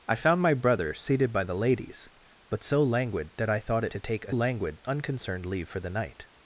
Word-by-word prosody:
I 115 - +3
found 165 +9 +4
my 165 -4 +5
brother 125 -2 +2
seated 135 -3 +3
by 100 -3 +1
the 90 -1 -5
ladies, 120 +7 -1 0.4
but - - -4
so 145 +1 +3
languid 120 - 0
that 110 -1 0
I 105 - +2
thought 115 +1 -1
it - - -2
to 100 - -6
take 110 +1 -4
a - - -7
languid 120 - -1
unconcerned 130 -10 -3
leave 90 -3 -5
for 95 - -6
the 90 -1 -7
night. - - -6
115 Hz, 225 wpm, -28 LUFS, 100-130 Hz, 0.4 s, my